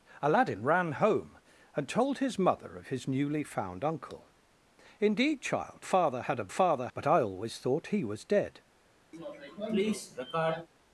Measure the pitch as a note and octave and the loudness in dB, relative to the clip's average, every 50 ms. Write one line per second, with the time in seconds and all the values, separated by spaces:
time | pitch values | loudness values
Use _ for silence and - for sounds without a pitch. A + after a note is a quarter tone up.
0 | _ - - - - D3 D#3+ A#3 C4 E3+ A2 F#2+ G#2+ C3+ D#3+ F#3 F3+ E3 C3+ - | _ -20 -10 0 2 4 4 4 4 2 0 -2 2 2 2 4 2 0 0 2
1 | F3+ A3 F3+ A2+ E2 - - - _ _ - - - _ _ D3+ C#3+ - - G3+ | 4 4 4 2 0 -6 -20 -20 _ _ -20 -20 -20 _ _ -6 -4 -2 0 2
2 | B3+ C#4 C4+ - C4+ C4 - - F#3 D#3 A2+ - - G2 F#2 F2+ F2+ - C3+ B2 | 2 2 0 -2 -2 -2 0 2 2 2 2 2 -6 -14 -14 -14 -8 -6 -6 -4
3 | - D3 C3 C3 C#3+ C#3+ D3 D3+ C3+ - - C3 G#2+ F#2 F2+ F#2 C3 D#3 E3 D3+ | -4 -2 0 0 0 0 -2 -4 -4 -4 -4 -4 -4 -4 -6 -4 -4 -4 -4 -4
4 | - - - D#2 - _ _ _ _ _ _ _ _ _ _ _ - - - _ | -10 -12 -14 -16 -16 _ _ _ _ _ _ _ _ _ _ _ -20 -20 -4 _
5 | G#3 G#3+ G#3+ G3+ B3+ D4+ D#4 B3 - - - G#2 D#2 - - - - - - F#3 | 2 2 4 4 2 0 0 -2 -2 -2 -2 -2 -2 -6 -12 -16 -4 2 2 4
6 | F3 D3 B2 A#2+ G#2 - D3 B2 G#2 F#2 - - F#3+ F3+ D3+ B2 B2 G#2+ _ - | 4 2 0 -2 -4 -2 -4 -4 -4 -6 2 2 4 4 4 0 -2 -6 _ -2
7 | G2+ C#3 E3 E3+ B2+ G2+ F#2+ F2+ A2 A#2 - - - B2+ C3 E3+ - - - G#3+ | 2 4 4 4 4 2 -2 -6 -8 -8 -8 -4 -2 0 0 0 -2 -2 -2 -2
8 | C#3+ G2+ G#2 A2 - - G#3 G3+ A#2 E2 - - _ _ _ _ _ _ _ _ | -2 -4 -6 -8 -2 2 2 2 2 0 -8 -16 _ _ _ _ _ _ _ _
9 | _ _ - E3 D#3+ - - - - - - - G#3 A3+ - F#3+ G#3 A3 G#3+ - | _ _ -18 -14 -14 -14 -14 -14 -18 -18 -10 -10 -6 0 0 2 2 2 0 -4
10 | - - - - B2+ - - E3 D#3+ D#3+ D#3+ E3 E3+ _ _ _ _ _ | -6 -12 -10 -10 -8 -4 -2 0 0 0 0 -2 -8 _ _ _ _ _